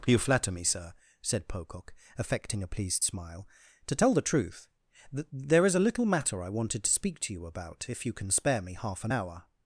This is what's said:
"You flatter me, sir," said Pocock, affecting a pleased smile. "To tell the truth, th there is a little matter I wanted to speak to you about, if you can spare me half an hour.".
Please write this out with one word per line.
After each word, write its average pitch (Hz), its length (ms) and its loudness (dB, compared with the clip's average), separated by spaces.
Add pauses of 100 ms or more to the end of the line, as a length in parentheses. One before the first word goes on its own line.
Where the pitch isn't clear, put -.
"You 123 100 8
flatter 123 340 2
me, 87 120 -6
sir," 87 300 0 (280)
said - 260 -2
Pocock, - 460 -8 (240)
affecting 110 460 -4
a 90 40 -8
pleased - 380 0
smile. 85 440 -6 (400)
"To 143 80 -2
tell 247 180 6
the 156 80 6
truth, - 480 -2 (440)
th 139 180 -6
there 143 340 4
is 185 100 4
a 190 40 6
little 233 260 4
matter 156 360 2
I 90 80 -6
wanted 110 340 -2
to - 80 0
speak - 300 0
to - 120 -6
you 85 120 -8
about, 82 440 -10
if - 160 -8
you 117 80 -2
can 98 180 -6
spare 131 300 2
me 90 140 -10
half 98 280 -6
an 113 100 -2
hour.". 90 360 -4 (180)